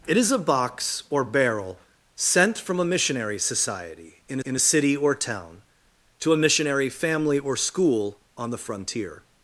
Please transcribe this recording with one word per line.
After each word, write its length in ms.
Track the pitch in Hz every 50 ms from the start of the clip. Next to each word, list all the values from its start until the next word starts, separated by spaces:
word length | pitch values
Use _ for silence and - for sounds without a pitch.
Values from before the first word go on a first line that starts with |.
| -
It 100 | - 160
is 140 | 226 247 208
a 80 | 269 233
box 640 | 160 165 143 131 123 120 - - - - - - - _
or 120 | 147 143 131
barrel 540 | 107 104 139 131 120 110 104 98 92 92 - _ _ _ _ _ _ _
sent 420 | - - - - 185 180 214 214
from 220 | - - - 185 180
a 60 | 175
missionary 520 | 170 180 165 - - 143 123 113 107 104
society 880 | 95 - - 120 - - 123 104 92 87 82 80 82 82 80 - _ _
in 120 | - 135 131 131
in 120 | 135 131
a 40 | 127
city 380 | - - - 156 143 143 143
or 180 | 143 143 143 135
town 440 | - - - 110 98 87 82 82 92 _ _ _ _ _ _ _ _ _ _ _ _
to 120 | - 156
a 60 | 160 156
missionary 500 | 156 151 - - 156 147 139 139 139 131
family 500 | - - - 165 160 156 156 151 143 143
or 160 | 139 139 127
school 640 | - - - - 185 185 160 120 107 101 101 98 _ _ _ _
on 140 | - 120 120
the 80 | 120 107
frontier. 680 | - - 110 98 95 - - 120 104 85 76 67 _ _ _ _